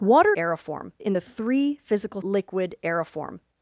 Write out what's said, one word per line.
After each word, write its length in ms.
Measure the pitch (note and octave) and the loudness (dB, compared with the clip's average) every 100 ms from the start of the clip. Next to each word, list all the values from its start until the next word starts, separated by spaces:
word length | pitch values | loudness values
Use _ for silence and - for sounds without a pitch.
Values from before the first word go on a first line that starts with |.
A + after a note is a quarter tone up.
Water 340 | G3 C#4+ G4+ | 6 6 6
aeriform 580 | G4+ E3+ D#3+ - D3 - _ | 2 -2 -4 -6 -12 -12 _
in 120 | G#3 | -2
the 100 | F#3 | -2
three 600 | - - A3+ C4 C#4+ C#4+ | -4 -6 0 2 0 -2
physical 380 | - G#3 G#3 G3+ | -2 -2 -2 -6
liquid, 520 | F#3+ G3 F#3+ F#3 F3+ - | -2 -2 0 -4 -4 -4
aeriform. 580 | E3 E3+ D#3+ D#3 C#3 - _ _ | -4 -2 -4 -8 -10 -14 _ _